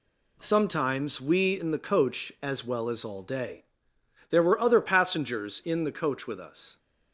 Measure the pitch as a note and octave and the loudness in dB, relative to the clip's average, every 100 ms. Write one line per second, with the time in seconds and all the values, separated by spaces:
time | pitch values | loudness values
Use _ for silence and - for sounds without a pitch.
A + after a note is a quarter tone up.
0 | _ _ _ _ - G#3 G#3 D#3+ C3 C3+ | _ _ _ _ 0 2 2 0 0 -2
1 | D3 - C3 F3+ F#3+ F#3+ E3 D3 - G3 | -4 -4 0 2 2 0 -2 -4 0 2
2 | B2+ - - - C#3 C3 A#2+ A#2+ A#2 A2+ | 2 -2 -10 -8 -6 -6 -4 -4 -4 -4
3 | A2+ G2 F#2+ C3 A2+ - _ _ _ _ | -6 -8 -8 -6 -6 -10 _ _ _ _
4 | _ _ _ E3 E3+ G#3 A#3 A3+ - F#3 | _ _ _ 4 4 4 6 4 6 2
5 | F3+ E3 B2 A#2 G#2 - E3+ E3 D#3 - | 4 0 -2 -4 -4 -6 -2 -2 -2 -2
6 | D#3 B2+ - F#2+ D#2+ - - - _ _ | -4 -4 -8 -10 -10 -12 -12 -14 _ _
7 | _ | _